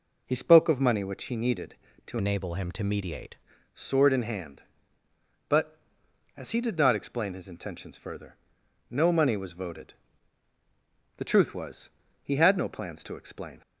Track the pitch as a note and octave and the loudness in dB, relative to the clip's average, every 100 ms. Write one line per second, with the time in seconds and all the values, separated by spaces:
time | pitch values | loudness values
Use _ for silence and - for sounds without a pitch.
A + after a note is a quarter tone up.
0 | _ _ _ B2+ - E3 E3 B2+ C3 G#2+ | _ _ _ -6 8 8 8 2 2 2
1 | G2 G2 - A#2 A#2+ G2 E2 - _ _ | -2 -6 -6 -2 -2 -2 -6 -14 _ _
2 | - A2+ G2+ G2+ F2 E2+ F2+ - G2+ G#2 | -8 -2 0 -2 -2 -4 -4 -2 -2 -2
3 | F#2+ C#2+ - - _ _ _ - - C3+ | -4 -8 -10 -20 _ _ _ -14 -2 4
4 | C#3 C3 A2+ G#2 D2+ C#2 _ _ _ _ | 6 4 -2 -6 -10 -16 _ _ _ _
5 | _ _ _ _ _ D3+ - _ _ _ | _ _ _ _ _ 0 0 _ _ _
6 | _ _ _ - C3 A#3 A#3 E3 C#3 G#2+ | _ _ _ -10 -4 -2 -2 2 2 2
7 | - A#2+ G#2 F#2 F#2 F2 G#2 F2 E2+ - | -2 -6 -6 -6 -10 -10 -8 -10 -12 -12
8 | F#2 D#2 C#2 _ _ _ _ _ _ A#2+ | -10 -10 -12 _ _ _ _ _ _ 0
9 | E3+ E3 D3 G#2 F#2+ F2 F2+ D#2+ - _ | 2 4 2 2 -4 -6 -8 -8 -16 _
10 | _ _ _ _ _ _ _ _ _ _ | _ _ _ _ _ _ _ _ _ _
11 | _ _ - G#3 E3 F#2 D#2 - - _ | _ _ 2 4 4 -2 -10 -12 -18 _
12 | _ _ - C#3 E3+ G3 A2+ - F#2+ D#2 | _ _ -6 4 4 4 -2 -4 -8 -8
13 | - D#2+ - - E2 C#2 _ _ | -10 -10 -10 -12 -12 -14 _ _